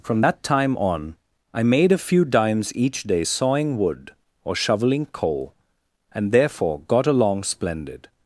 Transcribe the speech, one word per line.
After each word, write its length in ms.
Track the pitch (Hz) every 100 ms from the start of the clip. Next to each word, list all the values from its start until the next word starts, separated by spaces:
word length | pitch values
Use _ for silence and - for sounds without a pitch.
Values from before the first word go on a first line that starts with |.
From 220 | - 113
that 240 | 135 -
time 320 | - 139 135 131
on 400 | 95 85 78 - _ _ _
I 100 | 113
made 280 | 117 131 180
a 80 | 185
few 260 | - 180
dimes 460 | 156 120 110 110 104
each 280 | - 131 -
day 220 | 104 87
sawing 560 | 82 - 131 139 151 120
wood 320 | 92 65 69 _ _ _
or 100 | 85
shoveling 520 | 92 - 104 123 139 151
coal 480 | - 85 71 67 _ _ _ _ _ _
and 180 | 110 104
therefore 500 | 120 147 - 87 76
got 260 | - 117 135
along 380 | 131 107 98
splendid. 640 | 98 - 90 80 69 65 - _